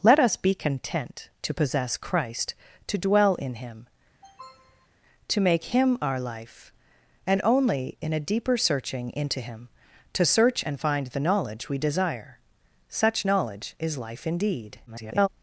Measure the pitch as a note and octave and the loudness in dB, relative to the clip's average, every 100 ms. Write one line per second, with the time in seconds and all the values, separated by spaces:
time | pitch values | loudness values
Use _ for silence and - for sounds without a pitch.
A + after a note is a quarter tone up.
0 | G#3 D4 B3 - F#3+ G3 D3 C3+ - E3 | 8 6 4 2 0 0 -2 -2 -4 -6
1 | A#2+ - - _ - C#3 D3 C#3+ B2+ - | -6 -14 -20 _ -8 0 0 0 -2 -6
2 | - F3 A#2+ A#2 - - - - - G3 | -2 -2 -2 -6 -8 -8 -20 -16 -6 -2
3 | F#3+ G#3 G3+ - C3 A#2 B2 A2 A#2 _ | 2 4 4 2 -4 -6 -10 -12 -18 _
4 | _ _ - _ B5+ - _ _ _ _ | _ _ -20 _ -20 -20 _ _ _ _
5 | _ _ - G#3 F#3+ E3+ - B3 C4 B3 | _ _ -4 0 4 2 2 2 4 2
6 | C#3+ C3 B2 A2+ A2+ - - _ _ _ | 0 -2 -4 -8 -12 -18 -20 _ _ _
7 | _ _ - G3 G#3+ C4 C4 C#3 B2+ - | _ _ 0 2 4 4 2 0 -4 -6
8 | D#3 D#3 D3 A3 A#3+ B3 - C#3 - B2+ | -2 -2 0 -2 2 0 2 0 -2 -6
9 | A#2+ - D3 - A2+ A2+ A#2+ _ _ - | -6 -4 -4 -4 -6 -12 -16 _ _ -20
10 | _ - F3 - A#3+ B3 D#3+ C#3 D3+ D3 | _ 0 2 6 4 2 -4 -2 0 0
11 | B2+ C3+ D3+ G3+ A#2+ A2+ - C#3 D3+ D3+ | -2 0 2 2 -2 -8 -6 -2 0 0
12 | F#3 B2 G#2 - _ _ _ _ _ - | -2 -4 -10 -20 _ _ _ _ _ 0
13 | A3 - G3 G3 A#2+ G2+ - - D#3+ D3 | 0 2 0 2 0 -6 -14 -6 -4 -4
14 | A2+ A#2 D#3+ E3+ G#3 C#3+ G#2+ - - A2 | -8 -6 -4 0 0 -2 -6 -16 -16 -12
15 | A2 - G3 _ | -4 0 0 _